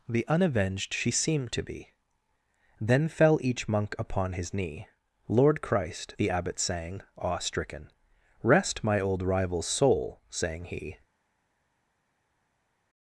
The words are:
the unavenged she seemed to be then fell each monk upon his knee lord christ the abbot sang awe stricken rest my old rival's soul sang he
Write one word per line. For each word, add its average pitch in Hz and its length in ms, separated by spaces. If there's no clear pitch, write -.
the 117 180
unavenged 117 680
she - 160
seemed 139 400
to - 100
be - 320
then 127 280
fell 156 360
each 127 240
monk 104 320
upon 92 340
his 90 180
knee 87 360
lord 143 340
christ - 540
the 104 160
abbot 90 300
sang 87 420
awe 87 200
stricken 76 520
rest 156 400
my 104 160
old 95 220
rival's 90 460
soul 92 520
sang 85 360
he - 320